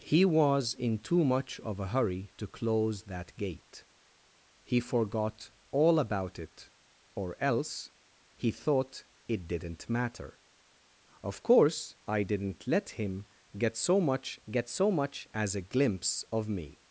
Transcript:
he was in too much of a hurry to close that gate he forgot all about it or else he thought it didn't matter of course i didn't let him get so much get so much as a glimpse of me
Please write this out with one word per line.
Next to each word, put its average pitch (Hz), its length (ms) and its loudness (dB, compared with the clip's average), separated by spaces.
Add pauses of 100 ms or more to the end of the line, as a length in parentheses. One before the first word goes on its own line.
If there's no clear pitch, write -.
he 175 220 4
was 143 480 2
in 113 260 0
too 175 240 2
much 131 360 0
of 101 200 -6
a 95 80 -2
hurry 101 500 -2
to 107 100 -6
close 110 560 0
that 90 340 -10
gate - 480 -8 (800)
he 123 160 2
forgot 110 720 -2 (200)
all 160 280 4
about 98 380 -2
it - 300 -14 (460)
or 92 260 -4
else 135 500 -2 (460)
he 120 140 0
thought 135 560 -2 (220)
it 98 180 -2
didn't 85 420 -6
matter 120 520 -4 (840)
of 98 200 -6
course 175 540 4 (120)
i 107 160 0
didn't 98 420 -2
let 170 240 0
him 101 360 -6 (300)
get 110 200 0
so 190 240 2
much 135 500 -2
get 117 180 -2
so 208 220 2
much 143 420 -2
as 104 220 0
a 98 60 -2
glimpse 107 720 0
of 110 160 -2
me 82 420 -6